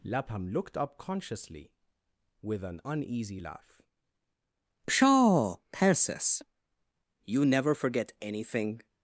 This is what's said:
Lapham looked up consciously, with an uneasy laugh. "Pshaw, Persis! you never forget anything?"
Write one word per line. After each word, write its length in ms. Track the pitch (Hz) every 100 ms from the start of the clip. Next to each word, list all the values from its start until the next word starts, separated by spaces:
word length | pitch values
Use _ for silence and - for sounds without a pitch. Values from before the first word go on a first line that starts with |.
Lapham 460 | 98 123 139 107 92
looked 280 | 131 196 147
up 200 | 147 -
consciously, 760 | - 190 - 110 - 78 - _ _ _ _ _ _ _
with 220 | 104 104
an 180 | 92 87
uneasy 560 | 135 151 - 120 104 95
laugh. 440 | 82 76 _ _ _ _ _ _ _ _ _ _ _ _ -
"Pshaw, 720 | - 269 269 240 175 104 87 _
Persis! 720 | - 190 170 - 69 - - - _ _ _ _ _ _ _
you 220 | - 120
never 300 | 143 131 139
forget 400 | 147 135 120 104 _
anything?" 600 | 104 107 110 120 107 110 _ _